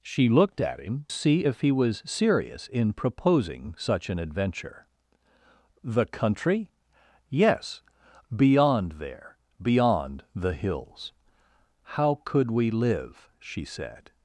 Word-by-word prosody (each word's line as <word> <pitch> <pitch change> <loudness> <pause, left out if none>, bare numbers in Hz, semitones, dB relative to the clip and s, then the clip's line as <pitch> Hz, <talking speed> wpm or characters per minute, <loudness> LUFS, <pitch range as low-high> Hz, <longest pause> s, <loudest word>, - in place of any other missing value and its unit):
She 130 -4 +2
looked 195 - +4
at - - -2
him 130 +9 -7
see 150 +2 +1
if 135 -6 -1
he 145 - +4
was 125 -6 +1
serious 220 -1 0
in 115 -4 0
proposing 130 - -1
such - - -2
an 90 - -3
adventure. 85 +3 -6 1.0
"The 120 -1 +1
country?" 170 - -1 0.6
"Yes - - +2 0.5
beyond 135 - +4
there. 80 - -13 0.3
Beyond 115 - +2
the 90 0 -3
hills." - - -7 0.8
"How 150 -1 +2
could 135 -5 +1
we 115 0 +1
live?" 115 0 -2
she - - -10
said. - - -12
120 Hz, 120 wpm, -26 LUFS, 105-145 Hz, 1.0 s, looked